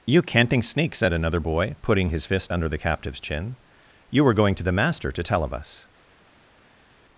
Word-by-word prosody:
"You 175 +1 +6
canting 120 +1 +3
sneak!" 145 +6 -1
said 90 - +2
another 85 +1 0
boy, 80 +2 -2
putting 95 -5 +2
his 80 -1 -3
fist 95 -2 -2
under 85 -2 -1
the 75 - -4
captive's - - -4
chin; 100 +13 -7 0.5
"you 140 +4 +5
were 125 -6 +5
going 105 -2 +4
to 90 - -7
the 95 - 0
master 145 - 0
to - - -5
tell - - 0
of - - -5
us." - - -8
95 Hz, 190 wpm, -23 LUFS, 85-120 Hz, 0.5 s, You